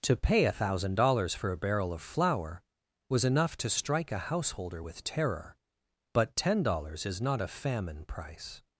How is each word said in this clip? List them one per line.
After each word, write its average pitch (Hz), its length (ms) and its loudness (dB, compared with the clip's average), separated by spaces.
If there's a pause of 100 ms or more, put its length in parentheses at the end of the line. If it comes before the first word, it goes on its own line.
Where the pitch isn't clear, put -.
To 127 120 4
pay 190 300 4
a 98 60 4
thousand 95 440 0
dollars 113 400 4
for 101 180 -2
a 90 60 -4
barrel 98 360 0
of 82 80 -8
flour 104 640 -2 (460)
was 127 160 2
enough 143 340 2
to 113 120 -2
strike 151 420 -2
a 104 60 -2
householder 90 680 -4
with 82 220 -10
terror 113 520 -2 (600)
but 113 180 4
ten 202 300 2
dollars 80 420 -2
is 98 140 -4
not 131 220 0
a 87 60 -2
famine 90 580 -4
price. - 560 -12 (180)